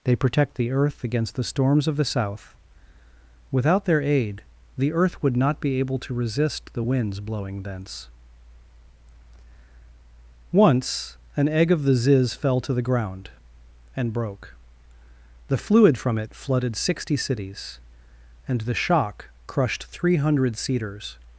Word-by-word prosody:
They 125 -2 +3
protect 135 +3 +1
the 120 -1 -2
earth 140 +1 0
against 115 -2 -2
the 125 - -2
storms 140 +4 +2
of 155 -2 0
the 150 -4 +1
south; 105 -5 -4 1.0
without 165 +10 +2
their 160 -5 +3
aid 135 -8 0 0.3
the 140 +3 0
earth 180 +2 +1
would 135 -4 +1
not 140 +4 +1
be 135 -3 -1
able 130 0 -1
to 125 0 -8
resist 120 +5 -2
the 120 - -4
winds 115 -4 -1
blowing 100 -2 -7
thence. 95 -10 -10 2.5
Once 125 - +4 0.2
an 145 +1 +2
egg 160 +2 +3
of 175 -5 +3
the 135 -1 +4
ziz 130 0 +4
fell 130 -3 0
to 135 - -3
the 125 -1 -2
ground 95 - -2 0.6
and 115 - -3
broke. 105 - -7 0.9
The 135 - +2
fluid 205 - +6
from 115 -1 -1
it 110 0 -6
flooded 125 -4 -2
sixty 155 -2 -1
cities, 100 - -5 0.7
and 125 -3 -1
the 120 +2 -3
shock 140 - 0 0.2
crushed - - -1
three 175 0 +1
hundred 140 -7 +1
cedars. 105 - -5
125 Hz, 145 wpm, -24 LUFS, 110-145 Hz, 2.5 s, fluid